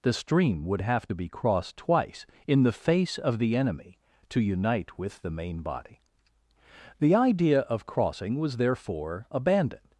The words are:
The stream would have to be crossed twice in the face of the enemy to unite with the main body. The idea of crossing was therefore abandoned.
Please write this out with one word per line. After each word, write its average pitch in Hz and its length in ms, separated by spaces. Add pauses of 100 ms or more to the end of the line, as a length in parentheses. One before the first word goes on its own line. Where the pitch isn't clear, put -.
The 123 100
stream 120 540
would 92 160
have 113 280
to 98 100
be 85 140
crossed - 480
twice - 480 (200)
in 139 180
the 120 100
face 175 440
of 117 200
the 113 180
enemy 120 420 (320)
to 120 120
unite 101 560
with 95 240
the 90 80
main 82 320
body. 71 380 (1000)
The 156 160
idea 170 460
of - 240
crossing 101 520
was 147 200
therefore 95 720
abandoned. 143 500 (180)